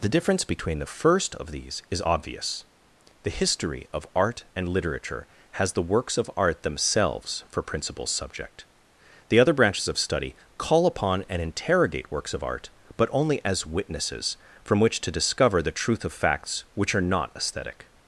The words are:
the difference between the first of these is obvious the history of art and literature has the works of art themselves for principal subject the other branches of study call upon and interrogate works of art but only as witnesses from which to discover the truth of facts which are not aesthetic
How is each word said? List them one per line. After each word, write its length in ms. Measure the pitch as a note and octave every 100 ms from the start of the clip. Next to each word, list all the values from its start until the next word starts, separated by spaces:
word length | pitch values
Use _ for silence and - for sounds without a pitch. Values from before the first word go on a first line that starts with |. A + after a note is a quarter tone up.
the 80 | G#2+
difference 360 | D#3 - F#3+
between 340 | - E2+ - D#2
the 80 | C#2+
first 480 | - D#3+ F#3+ -
of 160 | - -
these 320 | D2 C2 - -
is 100 | F2+
obvious 580 | E2+ E2 C2+ A#1 - - - _ _ _ _ _
the 60 | -
history 580 | - F#3+ - F2 B1+ -
of 140 | D2+ -
art 300 | F#2 G#2 A#2+ -
and 140 | - F2+
literature 580 | F#2 E2 C2 - A#1+ - - -
has 200 | - G2
the 100 | -
works 340 | E2+ G#2+ - -
of 140 | A2+ -
art 260 | F#2 D#2+
themselves 800 | D#2+ C#2+ - A2 F#2 - - - -
for 120 | -
principal 440 | - D#2 - - B1
subject 580 | - D2 - - - - _ _ _ - - _
the 120 | A2
other 120 | B2+
branches 360 | D3 G#2+ G2 -
of 100 | D#2
study 380 | - C#2+ C2 - - -
call 300 | - D#3+ F3
upon 380 | - G2 F#2 -
and 140 | F2+
interrogate 680 | E2 - - F3+ A2+ C2+ -
works 200 | D2 -
of 120 | D2
art 260 | B1+ B1 - - - -
but 120 | A2+
only 340 | C3 D#3 C#3
as 220 | G2+ F#2+ D#2+
witnesses 680 | E2 - D#2+ - A1+ - - - -
from 160 | - G#2
which 220 | A2 -
to 100 | -
discover 500 | D#2+ - - B2+ F#2
the 140 | D#2
truth 300 | - - A2+
of 80 | F2
facts 500 | - E2+ C#2+ - - -
which 200 | - G2+
are 80 | G#2
not 300 | F2+ F#2 B1+
aesthetic 520 | - - - - - - _